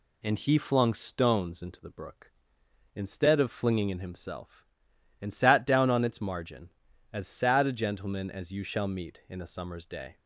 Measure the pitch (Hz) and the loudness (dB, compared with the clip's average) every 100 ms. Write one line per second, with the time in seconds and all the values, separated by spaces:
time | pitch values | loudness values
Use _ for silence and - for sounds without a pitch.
0 | _ _ 110 107 - 151 - 139 117 107 | _ _ -4 -2 2 0 2 2 4 0
1 | - - 123 110 87 85 90 - 82 - | -6 2 2 2 -2 -8 -12 -12 -16 -14
2 | 78 _ - _ _ _ _ _ _ 107 | -14 _ -20 _ _ _ _ _ _ -10
3 | 98 - 147 151 127 - 120 110 101 90 | -8 2 4 4 2 2 2 4 2 -2
4 | 92 85 - 69 55 _ _ _ _ _ | -8 -10 -10 -12 -14 _ _ _ _ _
5 | _ _ 101 - 127 135 123 131 131 120 | _ _ -10 4 6 6 6 4 4 2
6 | 120 - 98 87 85 69 82 _ _ _ | 0 -2 -6 -6 -8 -14 -18 _ _ _
7 | _ 107 95 - 123 135 139 120 107 101 | _ -10 -8 0 4 4 2 0 -2 -2
8 | 98 98 95 95 87 98 95 104 98 92 | -4 -4 -6 -8 -8 -8 -4 -2 -2 -4
9 | 82 - _ 92 85 - 87 85 - 85 | -6 -12 _ -12 -10 -10 -8 -10 -10 -12
10 | 67 - | -12 -16